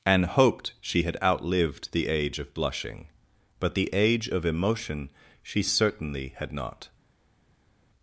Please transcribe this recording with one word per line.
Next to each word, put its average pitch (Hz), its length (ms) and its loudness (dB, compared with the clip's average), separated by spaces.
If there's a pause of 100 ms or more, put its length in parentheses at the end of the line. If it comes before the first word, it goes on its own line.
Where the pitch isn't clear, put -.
And 95 200 6
hoped 120 560 2
she - 220 0
had 82 200 -2
outlived 87 680 0
the 82 160 0
age 76 300 0
of 71 160 -10
blushing; 67 520 -6 (520)
but 87 160 -2
the 95 180 0
age 110 360 2
of 85 180 -2
emotion 82 640 -2 (320)
she - 200 -2
certainly 73 760 -2
had 73 160 -8
not. 67 380 -10 (1120)